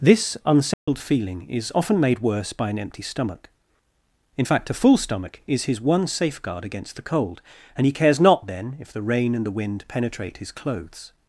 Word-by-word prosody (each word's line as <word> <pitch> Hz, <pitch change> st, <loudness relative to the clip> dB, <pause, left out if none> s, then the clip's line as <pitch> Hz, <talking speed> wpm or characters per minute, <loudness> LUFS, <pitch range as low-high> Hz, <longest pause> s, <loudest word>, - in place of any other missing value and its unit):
This 215 Hz, +7 st, +7 dB
unsettled 145 Hz, -1 st, +3 dB
feeling 100 Hz, -11 st, -2 dB
is 115 Hz, -2 st, -4 dB
often 175 Hz, +3 st, +3 dB
made 125 Hz, -6 st, +3 dB
worse 105 Hz, -5 st, -1 dB
by 110 Hz, -3 st, -3 dB
an 105 Hz, -, -3 dB
empty 100 Hz, -, -10 dB
stomach. -, -, -6 dB, 0.8 s
In -, -, 0 dB
fact -, -, +1 dB
a -, -, -1 dB
full 260 Hz, +2 st, +7 dB
stomach 95 Hz, -, -5 dB
is 135 Hz, -3 st, -1 dB
his 125 Hz, -5 st, -2 dB
one 170 Hz, +6 st, +3 dB
safeguard 145 Hz, -, -3 dB
against -, -, -10 dB
the -, -, -12 dB
cold, -, -, -2 dB, 0.3 s
and 135 Hz, -, +2 dB
he 140 Hz, -, +5 dB
cares 150 Hz, -1 st, +4 dB
not 175 Hz, -, +7 dB
then 110 Hz, +9 st, -8 dB
if 125 Hz, -, -16 dB
the 110 Hz, -, -6 dB
rain 120 Hz, +2 st, +1 dB
and 110 Hz, -2 st, -2 dB
the 105 Hz, +1 st, -5 dB
wind 100 Hz, -2 st, -4 dB
penetrate 120 Hz, -6 st, -5 dB
his -, -, -11 dB
clothes. -, -, -8 dB
120 Hz, 195 wpm, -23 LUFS, 105-150 Hz, 0.8 s, This